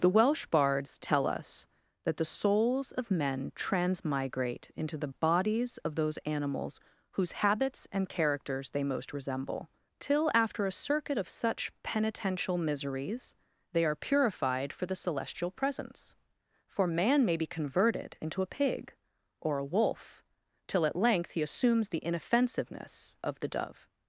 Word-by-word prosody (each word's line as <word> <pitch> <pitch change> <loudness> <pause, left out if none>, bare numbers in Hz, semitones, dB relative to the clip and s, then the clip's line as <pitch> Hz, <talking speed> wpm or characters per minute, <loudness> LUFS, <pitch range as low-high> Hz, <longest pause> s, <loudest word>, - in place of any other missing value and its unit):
The 180 +3 +6
Welsh 275 +8 +5
bards 140 -3 +2
tell - - +2
us - - -4 0.4
that - - 0
the 160 - +1
souls 225 - +2
of 245 -4 -5
men 140 -6 0
transmigrate 140 -9 -1
into 155 0 -3
the 150 -1 -3
bodies 190 - +2
of 150 - -4
those 155 -1 +1
animals 145 -2 -2 0.3
whose 185 +1 -2
habits 220 +6 +3
and 190 -1 0
characters 145 -5 -1
they 145 - -1
most 140 -2 -2
resemble, 135 -2 -4 0.3
till 300 +2 +2
after 225 -2 +3
a 190 - 0
circuit 290 +4 0
of 190 - -2
such 230 -1 -1
penitential 200 -4 0
miseries, 145 - -3 0.4
they 165 0 +4
are 150 -1 0
purified 140 - +2
for 180 - -4
the 190 +1 -3
celestial 175 +1 -2
presence; 275 +7 -3 0.5
for 195 -3 +1
man 225 - +4
may 170 - +3
be 160 0 -1
converted 175 - 0
into 160 +4 -3
a 190 - -1
pig 285 -1 -1 0.5
or 150 -3 0
a 140 0 -3
wolf, 200 +9 0 0.4
till 175 -5 +3
at 150 - -1
length 190 -3 +3
he 160 - -1
assumes 225 - +2
the 165 - -2
inoffensiveness 235 +9 0
of - - -4
the - - -2
dove. - - -5
175 Hz, 150 wpm, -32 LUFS, 150-220 Hz, 0.5 s, The